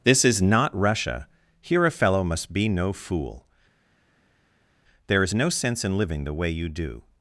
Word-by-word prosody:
"This 130 +2 +7
is 120 -6 +5
not 110 +10 +3
Russia. 100 - -1 0.3
Here 175 - +2
a 165 - +4
fellow 95 - +2
must 85 -2 -4
be 100 +2 0
no 95 -2 -1
fool. - - -7 1.6
There 95 -1 +4
is 95 - -3
no 125 +11 +2
sense 125 -10 -1
in 95 -1 -2
living 80 -9 -3
the 75 - -6
way 85 +2 -2
you 85 +1 -5
do. 80 0 -9
100 Hz, 175 wpm, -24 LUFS, 85-120 Hz, 1.6 s, This